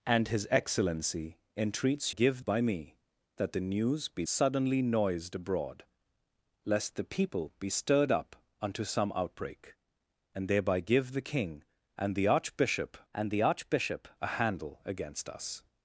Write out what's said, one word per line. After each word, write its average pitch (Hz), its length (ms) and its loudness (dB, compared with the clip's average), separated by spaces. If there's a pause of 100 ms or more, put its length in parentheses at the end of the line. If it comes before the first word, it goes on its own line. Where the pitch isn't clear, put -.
And 117 220 4
His 104 220 -2
Excellency 82 880 0 (180)
entreats 117 580 0
give 127 320 2
by 113 220 2
me 90 360 -2 (380)
that 95 180 -2
the 95 80 0
news 110 480 0
be 85 180 -4
suddenly 135 540 2
noised 98 540 0
abroad, 85 480 -4 (800)
lest 104 320 -2
the 101 80 -4
people 101 560 -2
be 98 100 -4
stirred 143 420 2
up 80 240 -2 (260)
unto 104 220 -4
some 101 300 -2
outbreak, - 600 -6 (580)
and 95 140 -4
thereby 98 320 2
give 127 320 2
the 135 100 -4
king 87 420 -4 (340)
and 98 180 0
the 98 120 4
archbishop - 720 0 (160)
and 107 160 -2
the 104 120 2
archbishop - 640 0 (120)
a - 60 -2
handle 80 580 -2
against 87 440 -6
us." - 340 -12 (220)